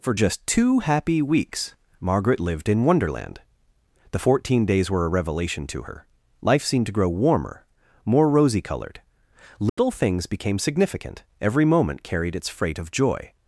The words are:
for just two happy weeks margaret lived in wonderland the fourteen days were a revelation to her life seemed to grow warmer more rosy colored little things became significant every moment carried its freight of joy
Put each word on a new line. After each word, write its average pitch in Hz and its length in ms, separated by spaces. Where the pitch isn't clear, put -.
for 120 140
just 98 340
two 247 320
happy 156 420
weeks - 540
margaret 98 400
lived 85 300
in 110 160
wonderland 76 560
the - 120
fourteen 127 400
days 95 240
were 92 160
a 82 40
revelation 82 580
to 65 160
her - 240
life 135 220
seemed 120 240
to 107 60
grow 98 160
warmer 101 560
more 143 240
rosy 143 320
colored - 400
little 226 320
things 90 340
became 101 320
significant - 680
every 131 240
moment 156 380
carried 85 340
its 85 100
freight - 320
of 82 140
joy 107 400